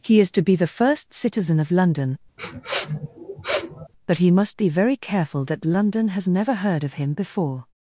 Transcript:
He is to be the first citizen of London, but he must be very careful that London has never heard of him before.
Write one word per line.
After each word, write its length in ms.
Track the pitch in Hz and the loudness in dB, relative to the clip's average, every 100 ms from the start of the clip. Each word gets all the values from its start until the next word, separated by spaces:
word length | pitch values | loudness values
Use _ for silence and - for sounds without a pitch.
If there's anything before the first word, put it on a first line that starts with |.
He 160 | - 220 | 6 4
is 120 | 190 | 6
to 100 | - | 2
be 140 | 175 | 2
the 120 | 180 175 | 2 0
first 460 | - 247 294 - | 0 0 0 -2
citizen 460 | - 240 226 170 156 | -2 0 -2 0 0
of 100 | 151 | 2
London, 480 | 175 180 147 131 135 - - - 131 - - - 151 - - - - - - - - 156 _ - | 2 2 2 -2 -4 -10 -16 -14 -14 -8 -6 -6 -8 -10 -14 -16 -12 -4 -4 -4 -16 -20 _ -4
but 120 | 170 | 2
he 120 | 180 | 4
must 260 | 180 208 - | 4 2 0
be 120 | 196 | 0
very 280 | 156 226 269 | 2 0 0
careful 480 | - 196 156 143 135 | -2 -2 -2 -4 -4
that 180 | 156 | -4
London 460 | 160 180 208 220 226 | 0 0 0 0 -2
has 180 | 190 185 | -2 0
never 260 | 180 220 | 0 0
heard 300 | 220 202 160 | 0 0 0
of 100 | 143 | -2
him 180 | - 143 | -4 -4
before. 540 | 147 190 - 156 131 - _ | -4 -4 -4 -4 -6 -14 _